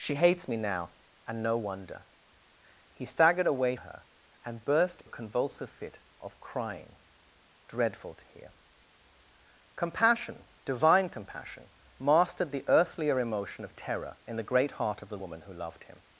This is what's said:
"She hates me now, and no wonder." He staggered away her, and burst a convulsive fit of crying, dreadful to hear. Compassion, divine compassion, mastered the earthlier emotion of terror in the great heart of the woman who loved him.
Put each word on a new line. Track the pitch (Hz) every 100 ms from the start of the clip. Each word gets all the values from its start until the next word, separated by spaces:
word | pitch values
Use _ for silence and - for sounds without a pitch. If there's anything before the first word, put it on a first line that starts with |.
"She | -
hates | 143 175 175 -
me | 113
now, | 107 90 85 - - _ -
and | 113
no | 113 117
wonder." | 104 98 90 - - _ _ _ _ _ - - _
He | -
staggered | 127 - 160 175
away | 175 135 127 123
her, | - - - - _ - 120
and | 117
burst | 123 151 180 -
a | -
convulsive | - 110 123 135 - 123
fit | - 82 - - -
of | 101 -
crying, | - 131 113 90 73 76 - _ _ _ _ _ -
dreadful | 117 113 - 90
to | 80 -
hear. | - - - _ _ _ _ - _ _ _ - - _ -
Compassion, | 170 - 226 240 - - - -
divine | - 123 156 185 185
compassion, | - 95 - - - - - - -
mastered | 135 156 180 - 160
the | 135 -
earthlier | 143 175 - 151 131
emotion | 117 107 101 -
of | 101 -
terror | - 107 71 - -
in | 113
the | 104
great | 127 143
heart | - 113 101
of | 98
the | 101
woman | 92 82
who | 101
loved | 87 85 -
him. | - 76 _